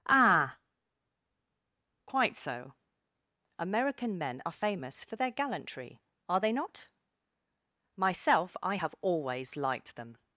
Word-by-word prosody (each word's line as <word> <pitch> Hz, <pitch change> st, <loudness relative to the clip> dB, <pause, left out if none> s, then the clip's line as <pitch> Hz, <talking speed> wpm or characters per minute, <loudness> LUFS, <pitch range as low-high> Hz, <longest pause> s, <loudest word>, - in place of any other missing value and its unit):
"Ah! 270 Hz, -1 st, +7 dB, 1.5 s
Quite 260 Hz, -5 st, +2 dB
so. 125 Hz, +3 st, -6 dB, 0.9 s
American 225 Hz, +4 st, -1 dB
men 135 Hz, -5 st, -5 dB
are 165 Hz, +5 st, -4 dB
famous 190 Hz, -12 st, -2 dB
for 225 Hz, -, -10 dB
their 255 Hz, +2 st, 0 dB
gallantry, 280 Hz, +3 st, -6 dB, 0.3 s
are 185 Hz, +2 st, +3 dB
they 220 Hz, +1 st, +2 dB
not? 295 Hz, -, -5 dB, 1.1 s
Myself, 185 Hz, -2 st, +3 dB
I 190 Hz, +2 st, 0 dB
have 165 Hz, -6 st, -3 dB
always 135 Hz, -8 st, -2 dB
liked 135 Hz, -4 st, -3 dB
them." 115 Hz, -1 st, -14 dB
185 Hz, 110 wpm, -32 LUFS, -, 1.5 s, Ah